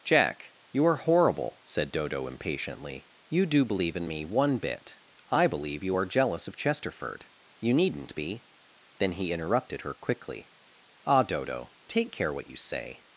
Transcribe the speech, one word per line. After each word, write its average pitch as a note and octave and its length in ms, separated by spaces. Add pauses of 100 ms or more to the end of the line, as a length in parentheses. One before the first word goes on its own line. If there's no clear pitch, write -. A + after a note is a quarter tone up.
"Jack, - 500 (180)
you C#3 140
are D#3+ 120
horrible," B2 680
said D2 260
Dodo C#2 360
impatiently, C2+ 800 (220)
"you F3+ 160
do D3 180
believe F#2 320
in E2+ 140
me D#2 180
one B2+ 320
bit. - 420 (300)
I D#3+ 180
believe D2+ 360
you F#2 120
are F#2+ 100
jealous G#2 420
of - 80
Chesterford; - 680 (340)
you A#2 140
needn't C#3+ 400
be." E2+ 300 (540)
Then F#2+ 140
he F2 200
interrupted E2+ 500
her C#2+ 120
quickly. - 580 (540)
"Ah, C#3 160
Dodo, C2 500 (160)
take A3+ 240
care D#2+ 200
what C#2 160
you C2 80
say. A#1+ 480 (120)